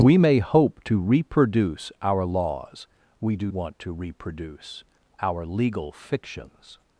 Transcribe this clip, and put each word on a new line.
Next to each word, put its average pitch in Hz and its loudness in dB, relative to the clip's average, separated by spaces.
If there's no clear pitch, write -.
We 143 8
may 156 6
hope 143 2
to 110 2
reproduce 107 2
our 98 0
laws, 87 -4
we 110 -2
do 101 -4
want 85 -8
to 90 -8
reproduce 82 -12
our 87 -4
legal 92 -2
fictions. - -10